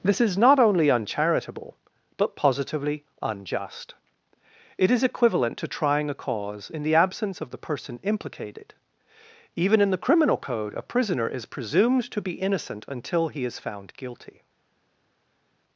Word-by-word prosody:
This 205 +4 +2
is 210 -6 +2
not 255 +7 +8
only 200 - +5
uncharitable, 120 -6 -1 0.4
but - - 0
positively 145 +2 -1 0.2
unjust. 100 -4 -6 0.8
It 185 - +4
is 250 0 +3
equivalent 235 - +2
to - - -5
trying 150 0 0
a 145 - -4
cause 105 -5 -6
in 155 -2 -6
the 155 +1 +2
absence 190 +3 +2
of 125 - -7
the - - -10
person 140 -5 -7
implicated. 415 - -6 0.8
Even 205 +4 +4
in 200 - +4
the 185 - +1
criminal 305 - +4
code 110 -5 -5
a - - -5
prisoner 200 - -1
is 125 -3 -6
presumed 225 - +1
to 210 - -3
be 180 -3 -5
innocent 190 - -3
until 160 +6 -2
he 140 -4 -7
is 125 - -5
found 100 -2 -9
guilty. 125 -2 -13
160 Hz, 150 wpm, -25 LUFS, 125-210 Hz, 0.8 s, not